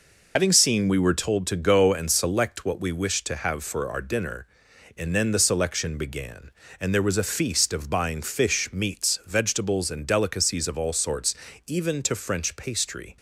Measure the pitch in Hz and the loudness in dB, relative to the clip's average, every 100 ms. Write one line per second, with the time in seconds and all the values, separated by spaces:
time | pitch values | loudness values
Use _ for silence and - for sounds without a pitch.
0 | _ _ _ 147 190 185 - 110 98 95 | _ _ _ 0 4 6 6 4 4 6
1 | 90 87 - 104 90 87 82 98 95 90 | 4 4 0 -2 0 0 4 8 6 4
2 | 80 - 87 104 113 - 95 85 92 85 | 0 0 2 0 0 -2 -4 -2 -2 -2
3 | 95 - - 82 87 76 - 80 65 67 | -2 -2 -4 -4 -4 -4 -4 -4 -4 -6
4 | 65 117 80 60 - _ _ - - - | -4 -4 -4 -8 -16 _ _ -20 -20 -8
5 | 82 95 110 101 - 90 87 - 85 76 | 0 2 2 2 2 2 0 -2 -4 -4
6 | 73 69 64 50 - _ - - 92 101 | -6 -8 -10 -14 -20 _ -20 -6 0 2
7 | 101 98 101 - 147 - - 76 71 90 | 2 2 -2 -2 -2 0 0 -2 -2 -2
8 | 85 78 - - 139 - - 95 104 - | 0 -4 -6 0 0 0 -4 -2 -4 -2
9 | - - - 104 113 - 101 98 87 76 | -2 -2 -2 -2 0 -2 0 0 0 -4
10 | 73 107 101 95 - 87 80 71 80 - | 0 2 2 0 0 0 -4 -2 -2 -2
11 | - 69 - - - - - 165 165 151 | -2 -2 -4 -6 -14 -18 -6 -4 -2 -2
12 | 135 120 - 92 80 - - 120 - 67 | -2 -4 -2 -2 -2 -6 -6 -4 -4 -6
13 | - - | -14 -18